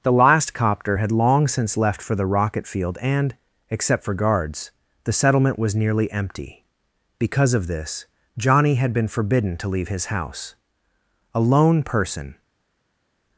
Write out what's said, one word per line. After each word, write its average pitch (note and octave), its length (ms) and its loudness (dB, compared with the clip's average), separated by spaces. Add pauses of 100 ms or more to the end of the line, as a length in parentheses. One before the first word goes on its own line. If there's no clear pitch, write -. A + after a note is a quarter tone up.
The C3 80 2
last C3+ 440 4
'copter G#2 420 0
had G#2+ 160 -2
long B2+ 360 2
since A#2 280 -4
left G#2+ 260 0
for A2 140 -4
the G2 100 0
rocket G2+ 400 -2
field F2+ 360 -4
and, C#3 340 -2 (340)
except - 340 -2
for G#2 100 -4
guards, F#2 580 -2 (320)
the A2+ 80 -2
settlement C3+ 480 2
was G#2+ 160 0
nearly A2 340 0
empty. F#2+ 540 -8 (540)
Because B2+ 360 2
of F#2+ 140 0
this D#2 380 -8 (320)
Johnny C#3 380 2
had B2+ 180 0
been A2+ 160 0
forbidden G#2 480 -2
to G2+ 100 -6
leave F#2 220 -4
his F#2 180 -6
house. E2+ 480 -8 (800)
A A#2+ 80 0
lone D3 420 4
person D2+ 540 -4 (1000)